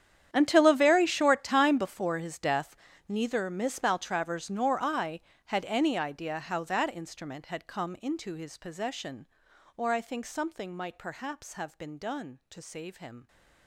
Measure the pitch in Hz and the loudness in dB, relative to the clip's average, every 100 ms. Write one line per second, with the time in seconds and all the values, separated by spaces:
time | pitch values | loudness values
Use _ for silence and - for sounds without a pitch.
0 | _ _ _ 262 294 339 311 269 285 359 | _ _ _ 2 6 8 8 8 6 6
1 | 339 - 285 277 - 269 285 277 - - | 4 4 4 4 4 4 6 4 0 -2
2 | 180 165 170 - 156 139 143 - - - | -2 -2 -4 -2 2 2 0 -16 -20 -20
3 | - 208 240 233 185 180 254 - 226 180 | -6 -2 0 0 -2 -2 -2 0 2 2
4 | - 175 170 170 - 202 262 269 277 302 | 0 -2 0 -4 -4 0 2 2 0 -2
5 | 165 165 _ _ - 202 196 226 311 208 | -4 -6 _ _ -4 -4 0 2 2 2
6 | 147 143 160 156 147 175 165 190 302 170 | -2 -4 -6 -6 -4 -4 -2 -2 -2 -4
7 | 165 - 156 139 - 165 - - 175 180 | -12 -10 -10 -10 -8 -10 -8 -6 -6 -4
8 | 262 320 202 160 156 - 180 160 226 - | -6 -6 -6 -8 -10 -12 -12 -6 -6 -6
9 | 156 123 - _ _ _ _ - 233 233 | -10 -12 -16 _ _ _ _ -4 -2 -2
10 | 233 240 233 - 320 - 190 180 180 - | -2 -8 -6 -4 -6 -6 -10 -8 -8 -8
11 | 180 - 269 294 - - 160 _ 151 151 | -12 -8 -10 -10 -14 -10 -10 _ -12 -8
12 | 208 285 156 127 _ - - 160 170 185 | -6 -6 -8 -14 _ -20 -14 -12 -12 -14
13 | 143 120 123 _ _ _ | -16 -16 -20 _ _ _